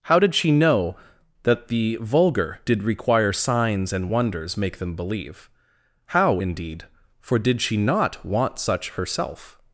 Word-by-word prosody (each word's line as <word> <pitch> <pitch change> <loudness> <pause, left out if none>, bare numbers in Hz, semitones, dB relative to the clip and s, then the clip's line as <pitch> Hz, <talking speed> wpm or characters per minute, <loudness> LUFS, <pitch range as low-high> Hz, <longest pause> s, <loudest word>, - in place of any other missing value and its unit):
How 165 +2 +6
did 200 -3 +3
she 165 - +4
know 145 - +4 0.5
that 120 0 +2
the 115 -1 -1
vulgar 150 +9 +1
did 115 -5 +1
require 110 -1 +2
signs 110 -4 0
and 95 +2 -3
wonders 100 -7 -2
make 95 -4 -3
them 90 -2 -7
believe?.... 90 +3 -8 0.6
How, 90 - +4
indeed? 85 -3 -6 0.4
for 120 - +1
did 125 +2 +1
she 110 - 0
not 105 0 0
want - - -2
such - - -2
herself? - - -6
110 Hz, 150 wpm, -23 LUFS, 95-120 Hz, 0.6 s, How